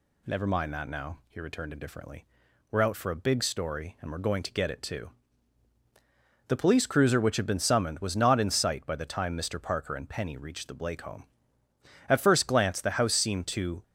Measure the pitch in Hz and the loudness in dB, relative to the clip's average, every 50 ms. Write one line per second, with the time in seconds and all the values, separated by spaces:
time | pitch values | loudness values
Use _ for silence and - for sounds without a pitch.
0 | _ _ _ _ _ 113 104 95 101 98 92 87 80 76 73 73 73 62 73 73 | _ _ _ _ _ -4 -4 -2 0 0 0 0 0 -2 -4 -6 -6 -6 -8 -8
1 | 69 73 87 - _ _ _ 85 82 78 - - 80 76 76 76 76 71 - - | -8 -8 -10 -12 _ _ _ -10 -10 -10 -8 -8 -8 -8 -8 -10 -12 -12 -12 -14
2 | - - 73 78 _ _ _ _ _ _ _ _ _ _ - 107 110 110 101 - | -14 -14 -16 -16 _ _ _ _ _ _ _ _ _ _ 2 4 4 4 2 -2
3 | - 95 85 82 - 131 135 123 - - - - 87 80 76 76 80 90 - _ | -4 -4 -4 0 0 0 2 2 0 -2 -2 -4 -4 -4 -4 -6 -8 -10 -12 _
4 | - 76 78 85 92 107 101 95 87 - _ 101 92 80 67 - - - - 69 | -10 -8 -8 -2 0 0 0 0 -2 -4 _ -2 -2 -2 -2 -8 -8 -8 -8 -8
5 | 60 - _ _ _ _ _ _ _ _ _ _ _ _ _ _ _ _ _ _ | -10 -12 _ _ _ _ _ _ _ _ _ _ _ _ _ _ _ _ _ _
6 | _ _ _ _ _ _ _ _ _ - 127 - - 170 240 254 - - - 147 | _ _ _ _ _ _ _ _ _ -4 -2 2 4 6 6 6 4 4 4 6
7 | 139 127 123 123 110 110 - - 101 92 104 87 - - 120 117 95 80 78 - | 6 6 6 4 4 2 2 0 -2 0 -2 0 2 2 4 4 2 0 -4 -6
8 | 101 92 82 107 117 123 135 117 107 98 - - - 92 78 69 - - 80 76 | -6 -4 0 4 4 4 6 4 4 0 0 0 0 0 -2 -2 -4 -6 -6 -6
9 | 78 - - 101 92 87 85 85 82 - - 82 - - 90 80 - - 73 69 | -6 -8 -4 -4 -4 -2 -2 -4 -6 -6 -8 -8 -4 -4 -4 -4 -2 -6 -8 -8
10 | - - - - 104 82 71 62 69 80 - - - - 67 67 82 85 85 - | -8 -8 -6 -6 -6 -6 -6 -10 -12 -12 -12 -12 -12 -12 -10 -6 -6 -6 -6 -6
11 | - - 50 50 - _ _ _ _ _ _ _ _ _ _ _ _ - - - | -10 -14 -14 -14 -18 _ _ _ _ _ _ _ _ _ _ _ _ -20 -20 -20
12 | - - 135 127 - 202 185 - - - 127 123 104 95 87 - - 101 - - | 2 2 2 6 6 6 6 6 4 4 4 4 4 4 0 -2 -4 -2 0 2
13 | 120 110 - - - 113 101 92 90 - - 107 92 87 85 92 - _ | 2 2 2 0 0 0 0 -2 -2 -4 -2 -2 -2 -2 -4 -6 -10 _